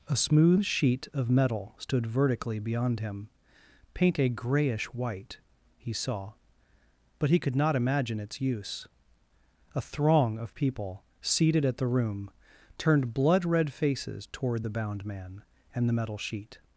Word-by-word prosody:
A 145 - 0
smooth 165 - +6
sheet 130 -9 +1
of 130 -4 -2
metal 115 -5 +2
stood 125 -3 -2
vertically 120 -2 0
beyond 115 +2 -1
him; 105 -1 -7 0.6
paint 180 -3 +2
a 130 -2 +4
grayish 125 0 0
white, 120 -6 -6 0.4
he 115 0 -7
saw; 100 0 -4 0.9
but 150 - +1
he 175 +2 +6
could 140 -5 -3
not 150 +2 +3
imagine 125 -3 0
its 105 +6 -9
use. 120 -7 -4 0.9
A - - -1
throng 145 -7 +3
of 115 0 -9
people, 105 -9 -4 0.2
seated 160 -1 +3
at 130 -2 0
the 130 - -1
room, 110 -5 -1 0.5
turned 145 -7 +3
blood 165 +8 +4
red 165 -3 +2
faces 135 -8 -3
toward 120 -5 -3
the 115 - -5
bound 105 -2 -5
man 95 -1 -10 0.3
and 120 -1 +1
the 120 - +1
metal 110 -2 -3
sheet. 105 0 -8
120 Hz, 150 wpm, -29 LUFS, 110-140 Hz, 0.9 s, smooth